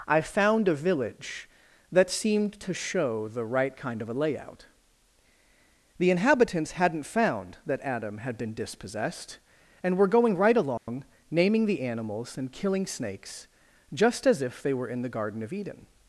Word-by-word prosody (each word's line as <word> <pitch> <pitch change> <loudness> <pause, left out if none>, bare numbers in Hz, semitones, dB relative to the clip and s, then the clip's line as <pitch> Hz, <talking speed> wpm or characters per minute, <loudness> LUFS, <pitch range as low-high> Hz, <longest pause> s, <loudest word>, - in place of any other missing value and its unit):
"I 150 +2 +5
found 210 +5 +3
a 180 - +6
village 175 +5 -3 0.4
that 185 +1 +6
seemed 210 +2 0
to 180 - -5
show 110 - -2
the 115 +1 -6
right 130 +3 0
kind 120 -4 -7
of 115 - -8
a 115 - -6
layout. 150 -2 -4 1.3
The 180 +1 +5
inhabitants 185 - +4
hadn't 175 -3 +1
found 140 - -1
that 135 -3 -2
Adam 115 -6 -5
had 125 0 -7
been 110 -2 -7
dispossessed, - - -7 0.5
and 180 0 +1
were 200 0 +6
going 235 -3 +5
right 215 +5 +6
along 130 - -2 0.3
naming 200 +7 +4
the 195 -10 0
animals 115 -1 -6
and 130 -1 -6
killing 195 +5 -2
snakes 95 - -8 0.5
just 235 +5 +2
as 255 -3 +6
if 125 -2 -5
they 140 - 0
were 125 -1 -3
in 125 0 -5
the 130 - -5
Garden 110 -1 -5
of 110 - -10
Eden. 205 +2 -9
155 Hz, 165 wpm, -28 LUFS, 120-200 Hz, 1.3 s, a